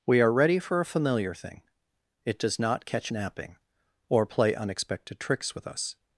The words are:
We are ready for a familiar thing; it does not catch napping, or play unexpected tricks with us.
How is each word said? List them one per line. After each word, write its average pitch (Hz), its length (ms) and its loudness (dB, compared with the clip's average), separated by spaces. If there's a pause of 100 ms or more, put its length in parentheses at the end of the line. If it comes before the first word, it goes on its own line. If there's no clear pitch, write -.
We 123 140 4
are 117 140 6
ready 156 240 4
for 180 220 -2
a 170 60 0
familiar 120 500 0
thing; - 260 -16 (640)
it 110 140 -4
does - 180 -2
not 117 280 -2
catch - 260 -4
napping, 101 460 -8 (500)
or 110 180 4
play 107 300 2
unexpected - 640 -8
tricks - 340 -4
with - 140 -12
us. - 300 -10 (200)